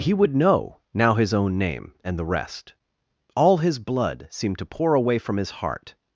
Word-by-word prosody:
He 175 +10 +2
would 205 -7 +3
know, 175 +8 +3 0.2
now 115 +1 +5
his 110 -1 +1
own 100 -3 +1
name, 90 -6 -4
and 90 -1 -5
the 85 - -4
rest. 85 -2 -5 0.6
All 180 +8 +6
his 165 -2 0
blood 115 - -4
seemed 95 -3 -4
to - - -8
pour 160 -1 0
away 120 -3 +2
from 105 -3 -4
his 100 -2 -3
heart. - - -6
115 Hz, 195 wpm, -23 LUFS, 95-150 Hz, 0.6 s, All